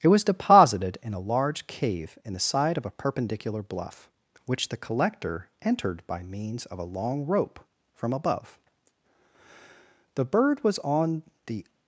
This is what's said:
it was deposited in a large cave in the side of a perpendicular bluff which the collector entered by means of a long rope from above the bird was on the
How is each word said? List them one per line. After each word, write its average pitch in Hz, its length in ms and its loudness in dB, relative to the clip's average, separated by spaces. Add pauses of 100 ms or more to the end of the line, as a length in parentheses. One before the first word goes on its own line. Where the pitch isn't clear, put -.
it 160 60 4
was 208 160 6
deposited 123 800 6
in 107 100 -6
a 92 60 -4
large 127 480 -2
cave 90 580 -4
in 98 100 -8
the 92 60 -8
side 147 380 0
of 117 80 -6
a 95 60 -6
perpendicular 107 720 -4
bluff 87 460 -10 (360)
which - 240 -4
the 117 80 -6
collector 113 720 -4 (120)
entered 104 460 -2
by 90 160 -6
means 107 440 -8
of 95 120 -12
a 87 60 -6
long 113 400 -6
rope 180 340 -2 (360)
from 117 180 -4
above - 440 -4 (1600)
the 131 100 0
bird 269 380 2
was 208 160 2
on 160 440 0 (240)
the 110 180 -6 (220)